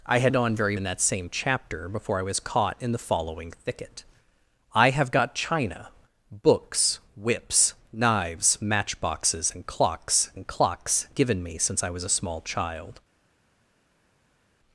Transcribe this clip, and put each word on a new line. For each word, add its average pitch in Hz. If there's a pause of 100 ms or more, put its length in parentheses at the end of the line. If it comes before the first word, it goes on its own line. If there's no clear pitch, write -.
I 120
had 127
gone 117
very 104
in 98
that 92
same 90
chapter 90
before 101
I 95
was 95
caught 101
in 120
the 117
following 82
thicket: - (680)
"I 123
have 131
got 123
china, 117 (420)
books, - (180)
whips, - (180)
knives, 107
matchboxes, 98
and -
clocks -
and 95
clocks -
given 120
me 87
since -
I 90
was 87
a 87
small 82
child." 85 (1800)